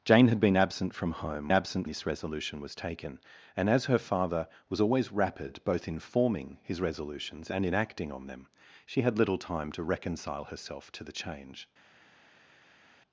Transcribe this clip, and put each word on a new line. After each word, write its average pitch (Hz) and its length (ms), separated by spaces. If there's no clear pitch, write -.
Jane 120 260
had 113 100
been 98 180
absent 95 380
from 87 160
home 76 400
absent 92 380
this - 220
resolution 78 520
was 71 160
taken; 80 460
and, 98 140
as 127 160
her 123 140
father 85 500
was 104 100
always 117 320
rapid 92 520
both 90 220
in 80 120
forming 80 640
his 85 180
resolutions 76 680
and 95 120
in 90 120
acting 101 360
on 67 160
them, 65 220
she - 160
had 113 160
little 101 180
time 78 360
to 87 100
reconcile 80 640
herself - 480
to - 120
the - 80
change. 69 580